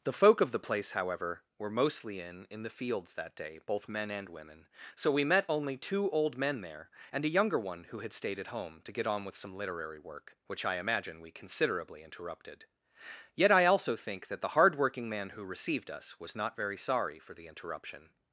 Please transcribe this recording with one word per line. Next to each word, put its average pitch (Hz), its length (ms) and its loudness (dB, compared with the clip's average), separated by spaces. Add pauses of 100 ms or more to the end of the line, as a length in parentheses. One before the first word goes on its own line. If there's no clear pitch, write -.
The 131 100 -2
folk 214 280 10
of 143 100 4
the 113 60 0
place, 104 340 -2
however, 90 520 -2 (160)
were 104 100 -4
mostly 110 520 0
in 90 280 -12
in 107 140 -8
the 113 80 -6
fields 110 420 -4
that 82 220 -8
day, 78 320 -8
both 104 200 -2
men 107 220 -4
and 101 200 -6
women; 78 380 -14 (280)
so - 160 2
we 143 120 4
met 180 240 4
only 147 300 0
two 196 320 0
old 151 260 2
men 135 260 -2
there, 80 280 -12 (220)
and 143 140 -2
a 156 100 0
younger 185 240 4
one 90 260 -4
who 110 140 -10
had 107 140 -6
stayed 98 260 -4
at 98 160 -8
home 80 280 -6
to 104 100 -14
get 113 160 0
on 104 160 0
with 95 100 -8
some 95 220 -10
literary 82 420 -6
work, 76 380 -16 (100)
which 98 180 -6
I 92 120 0
imagine 90 440 -2
we 82 120 -16
considerably 87 720 -2
interrupted. 80 600 -10 (720)
Yet 190 160 6
I 185 140 8
also 175 320 4
think 98 320 -8
that 101 120 -6
the 98 140 -2
hard 165 220 8
working 127 320 2
man 101 220 -4
who 107 120 -10
received 95 480 -4
us - 260 -10
was 85 160 -10
not 110 220 -2
very 101 220 -2
sorry 98 420 0
for - 160 -16
the 82 140 -14
interruption. 78 640 -10 (220)